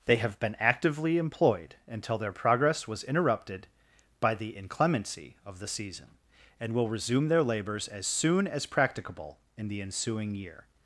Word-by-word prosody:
They 120 - +7
have 110 -3 -3
been 110 -2 -2
actively 155 +8 +3
employed 160 -3 +1
until 110 0 -4
their 105 -2 -4
progress 125 - +3
was 110 -1 -7
interrupted 135 - 0 0.5
by 110 - +3
the 110 0 -9
inclemency 115 - -2
of 100 -2 -15
the 105 - -10
season, 100 -5 -7 0.5
and 115 -1 -5
will 120 -1 +2
resume 120 +6 0
their 165 0 +5
labors 105 -4 -3
as 100 -2 -6
soon 180 +5 +3
as 145 -5 -4
practicable - - -1 0.2
in 110 - -7
the 100 0 -6
ensuing 105 +2 -3
year. 95 -5 -11
115 Hz, 160 wpm, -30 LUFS, 105-145 Hz, 0.5 s, They